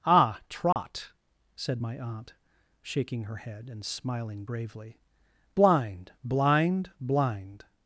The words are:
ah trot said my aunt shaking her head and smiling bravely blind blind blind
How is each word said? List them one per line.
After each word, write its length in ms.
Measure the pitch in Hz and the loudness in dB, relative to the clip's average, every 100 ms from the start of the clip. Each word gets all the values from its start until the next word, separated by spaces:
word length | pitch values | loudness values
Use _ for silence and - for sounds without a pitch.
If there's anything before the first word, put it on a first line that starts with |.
ah 340 | - 175 120 104 _ | 6 6 6 0 _
trot 640 | - - 127 - - - _ _ _ _ | -4 0 0 -4 -12 -14 _ _ _ _
said 280 | - - 117 | -10 -6 -4
my 180 | 117 131 | -4 -6
aunt 340 | 117 113 - _ _ _ _ _ | -10 -10 -14 _ _ _ _ _
shaking 420 | - 147 127 120 | -6 -4 -4 -6
her 140 | 107 107 | -6 -8
head 320 | 120 104 120 | -10 -12 -12
and 160 | 110 | -12
smiling 600 | - - 127 120 113 104 | -10 -6 -4 -4 -6 -8
bravely 560 | 101 117 113 110 110 - _ _ _ _ _ | -8 -6 -8 -10 -16 -20 _ _ _ _ _
blind 560 | 190 196 160 113 92 92 _ | 6 6 6 2 -10 -16 _
blind 680 | 117 131 139 151 165 190 180 _ | -2 2 4 4 4 0 -4 _
blind 640 | 127 139 135 101 98 101 - _ | 0 2 2 -2 -10 -18 -20 _